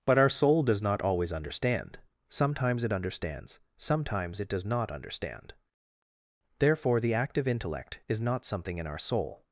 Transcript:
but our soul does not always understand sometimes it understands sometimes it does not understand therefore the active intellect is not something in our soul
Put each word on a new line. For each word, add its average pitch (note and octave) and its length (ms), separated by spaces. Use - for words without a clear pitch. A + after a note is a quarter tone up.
but B2+ 120
our C3+ 120
soul D3 340
does G#2+ 180
not G#2 200
always F2 300
understand E2 680
sometimes B2+ 540
it A2 80
understands E2+ 680
sometimes G2+ 640
it G2+ 100
does F#2 160
not A2+ 260
understand C2+ 600
therefore C#3 400
the A#2 140
active C3 340
intellect F#2+ 600
is G#2+ 140
not A#2+ 240
something F2 320
in E2 100
our D2 100
soul D#2 540